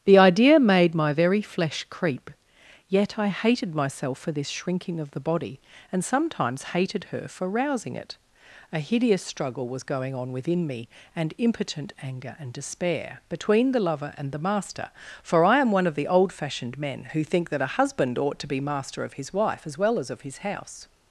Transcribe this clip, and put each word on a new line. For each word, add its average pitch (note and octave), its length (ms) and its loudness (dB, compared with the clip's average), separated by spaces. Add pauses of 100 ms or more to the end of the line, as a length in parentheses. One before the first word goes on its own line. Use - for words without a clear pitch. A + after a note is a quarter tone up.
The G3 140 10
idea G3+ 420 8
made F#3 360 6
my D3+ 180 2
very F3+ 300 2
flesh - 480 -4
creep. - 400 -4 (560)
Yet G3 320 0
I G#3 80 0
hated G#3 480 0
myself C#3 420 -4
for - 140 -6
this D3 180 -4
shrinking F3 500 -4
of D3 120 -8
the - 80 -8
body, C#3 420 -4 (300)
and F#3 120 -2
sometimes E3+ 720 -2
hated F#3 320 -2
her A2+ 220 -8
for - 200 -8
rousing A3+ 480 -4
it. - 220 -12 (560)
A E3 60 -2
hideous A3 440 2
struggle B2+ 460 -6
was B2+ 140 -8
going C3+ 320 -4
on B2+ 160 -6
within E3 340 -2
me A#2+ 240 -8 (260)
and D#3+ 220 -4
impotent A3 640 -2
anger C3 380 -10
and B2+ 120 -10
despair, - 760 -6
between A3+ 440 2
the B3+ 60 2
lover D3+ 380 -2
and C#3 140 -6
the D3 80 -8
master. G3 500 -4 (320)
For E3+ 240 4
I A#3 140 6
am B3+ 120 4
one F#3+ 140 4
of E3 80 0
the C#3+ 140 -2
old F#3 260 4
fashioned B2+ 460 -8
men C3 240 -6 (100)
who D#3 100 0
think E3+ 280 -2
that C#3+ 100 -2
a C3+ 160 -4
husband D3 400 0
ought C#3 220 -2
to - 80 -10
be C#3 120 -4
master C#3 440 -6
of A#2 100 -8
his - 180 -12
wife F#3+ 360 -2
as C#3+ 100 -10
well G#3 220 0
as C3 100 -8
of B2 120 -8
his C#3 180 -14
house. - 480 -10 (240)